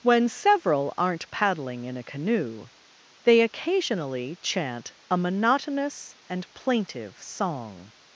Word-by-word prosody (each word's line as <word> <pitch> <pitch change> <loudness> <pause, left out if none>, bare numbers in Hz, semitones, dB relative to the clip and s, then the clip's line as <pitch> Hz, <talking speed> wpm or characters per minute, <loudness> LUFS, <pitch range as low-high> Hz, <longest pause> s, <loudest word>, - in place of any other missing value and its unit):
When 240 -1 +6
several 235 - +3
aren't 180 -2 -1
paddling 140 -12 -1
in 125 +1 -8
a 125 - -8
canoe, 140 - -3 0.5
they 230 -1 +9
occasionally 180 - -1
chant 130 - -3 0.2
a 180 - +4
monotonous 260 +10 0
and 180 0 -7
plaintive 185 - -3
song. 115 - -6
180 Hz, 110 wpm, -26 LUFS, -, 0.5 s, they